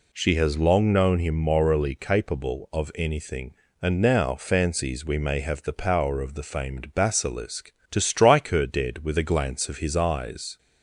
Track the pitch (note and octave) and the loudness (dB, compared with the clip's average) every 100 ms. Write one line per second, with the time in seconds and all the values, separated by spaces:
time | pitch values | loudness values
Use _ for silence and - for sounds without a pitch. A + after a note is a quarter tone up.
0 | _ - - D#2+ D#2 D2 E2 F#2+ G#2+ G2 | _ -2 0 2 2 2 4 4 4 4
1 | F#2 F2+ E2+ D#2 D#2 D#2 D#2+ D2+ D2 C2+ | 4 2 0 0 2 2 4 2 0 -6
2 | - G2+ - D2 B1+ B1+ G#1 D#2 D2+ - | 0 0 0 -4 -4 -6 -6 -6 -6 -4
3 | E2 D2+ - C2 B1+ _ _ _ F2+ F2+ | -4 -4 -6 -10 -10 _ _ _ -2 2
4 | A2+ B2 C2+ C2+ - F#2 F2+ E2 C#2 C2 | 4 4 0 -4 0 2 2 0 -4 -6
5 | D2+ D2 D2 C#2+ C#2+ D2 - - F#2 F2 | -4 -2 0 -2 -2 -6 -6 -4 0 0
6 | C#2+ C2+ C2+ C#2+ - D2+ C2 C2 C2+ - | 0 -2 -6 -8 -8 -6 -6 -8 -6 0
7 | G#2+ - - A#1+ A1+ - - _ _ G#2 | 0 0 -4 -6 -10 -14 -16 _ _ -2
8 | - - A2+ D3 - E2+ C2 C#2+ B1+ - | -2 6 8 8 4 -2 0 -2 -4 -6
9 | D2+ D2+ D#2+ D#2+ C2+ - - C#2+ D#2 E2+ | -2 -2 2 0 0 -4 -8 -4 -2 0
10 | E2+ D2 A#1 - - - _ _ | 0 -2 -6 -10 -14 -16 _ _